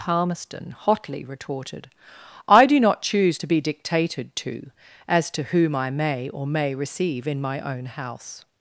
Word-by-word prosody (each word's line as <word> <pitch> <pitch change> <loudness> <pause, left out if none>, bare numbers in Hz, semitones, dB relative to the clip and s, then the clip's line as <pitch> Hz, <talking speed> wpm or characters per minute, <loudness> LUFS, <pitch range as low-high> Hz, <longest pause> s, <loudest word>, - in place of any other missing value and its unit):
Palmerston 175 0 -3
hotly 210 -9 -2
retorted:" 135 0 -10 0.6
I 215 +5 +11
do 285 +1 +5
not 215 -5 +3
choose 185 -6 +2
to - - -7
be 160 -1 +2
dictated 155 -2 -3
to - - -7 0.4
as 170 -3 +2
to 155 - -4
whom 165 0 +1
I 130 0 -2
may 140 -2 -3
or 140 - -8
may 145 -2 -2
receive 145 0 -4
in 145 -2 -3
my 135 +1 -4
own 130 -2 -8
house 125 - -11
150 Hz, 160 wpm, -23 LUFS, 135-170 Hz, 0.6 s, I